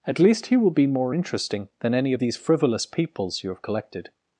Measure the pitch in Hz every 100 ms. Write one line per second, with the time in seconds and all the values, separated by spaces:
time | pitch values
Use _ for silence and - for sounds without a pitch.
0 | - 127 185 226 - 254 208 160 139 135
1 | 127 156 175 107 - 104 95 _ 117 123
2 | 135 127 120 - - 160 143 110 - -
3 | 165 - 92 - 95 92 - 107 - 92
4 | 85 _ _